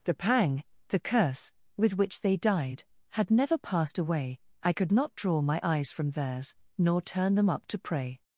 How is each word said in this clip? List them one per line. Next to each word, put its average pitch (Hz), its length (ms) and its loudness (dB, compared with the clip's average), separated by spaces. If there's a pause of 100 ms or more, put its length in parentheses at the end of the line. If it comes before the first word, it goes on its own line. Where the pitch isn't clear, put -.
The 175 120 0
pang, 175 480 0 (240)
the 190 120 0
curse, 170 520 0 (260)
with 202 180 2
which 190 260 -2
they 190 140 2
died, 165 500 -2 (240)
Had 208 200 -2
never 269 280 4
passed 165 420 -2
away: 151 400 -2 (240)
I 175 100 2
could 180 200 0
not 269 240 2
draw 165 240 0
my 147 200 0
eyes 156 300 0
from 147 200 -2
theirs, 135 440 -4 (220)
Nor 175 240 2
turn 190 340 0
them 202 140 4
up - 180 -2
to 190 120 -6
pray. 131 420 -6 (160)